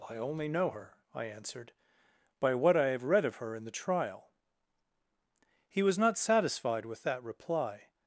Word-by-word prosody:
"I 115 - -10
only 150 +7 -4
know 170 +3 +1
her," 105 -3 -14 0.2
I 115 - -6
answered, 105 -1 -10 0.7
"by 130 -1 +3
what 170 +8 +6
I 140 -4 +5
have 130 -1 -2
read 200 +9 +5
of - - -3
her 115 -2 -8
in 110 - -11
the 115 - -11
Trial." 180 - -3 1.4
He 195 - 0
was 195 -1 +4
not 225 +1 +4
satisfied 130 - +2
with 115 0 -11
that 125 -1 -2
reply. 115 - -5
130 Hz, 170 wpm, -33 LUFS, 115-180 Hz, 1.4 s, what